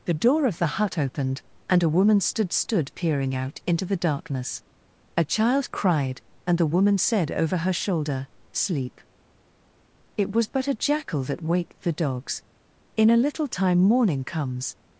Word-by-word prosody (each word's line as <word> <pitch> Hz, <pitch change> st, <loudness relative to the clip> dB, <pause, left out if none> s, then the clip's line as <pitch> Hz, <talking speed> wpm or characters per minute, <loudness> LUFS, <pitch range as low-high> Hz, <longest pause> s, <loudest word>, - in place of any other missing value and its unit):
The 175 Hz, -, +1 dB
door 265 Hz, -, +3 dB
of 190 Hz, -9 st, -3 dB
the 170 Hz, +4 st, -1 dB
hut 205 Hz, -3 st, 0 dB
opened, 135 Hz, -2 st, -2 dB, 0.3 s
and 180 Hz, -1 st, +4 dB
a 165 Hz, -, +4 dB
woman 200 Hz, +5 st, +5 dB
stood 185 Hz, +1 st, 0 dB
stood 165 Hz, -, +1 dB
peering 140 Hz, -6 st, -1 dB
out 130 Hz, +2 st, -5 dB
into 175 Hz, +1 st, +1 dB
the 190 Hz, -1 st, -2 dB
darkness. 140 Hz, -6 st, -3 dB, 0.5 s
A 170 Hz, -, +4 dB
child 240 Hz, -, +1 dB
cried, 145 Hz, -9 st, 0 dB, 0.2 s
and 175 Hz, -1 st, +3 dB
the 165 Hz, -3 st, +2 dB
woman 200 Hz, +4 st, +4 dB
said 190 Hz, -4 st, +2 dB
over 165 Hz, +3 st, 0 dB
her 185 Hz, +3 st, 0 dB
shoulder, 150 Hz, -8 st, -2 dB, 0.2 s
"Sleep. 140 Hz, -10 st, -2 dB, 1.2 s
It 200 Hz, -1 st, -1 dB
was 230 Hz, -1 st, +2 dB
but 265 Hz, 0 st, -2 dB
a 280 Hz, -, +1 dB
jackal 280 Hz, -, -1 dB
that 140 Hz, +6 st, -4 dB
waked 170 Hz, +2 st, -2 dB
the 170 Hz, -3 st, 0 dB
dogs. 140 Hz, -6 st, -3 dB, 0.5 s
In 220 Hz, 0 st, +6 dB
a 235 Hz, +1 st, +6 dB
little 295 Hz, +2 st, -1 dB
time 185 Hz, -6 st, +1 dB
morning 190 Hz, -, +4 dB
comes." 130 Hz, -6 st, -4 dB
175 Hz, 170 wpm, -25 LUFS, 145-210 Hz, 1.2 s, In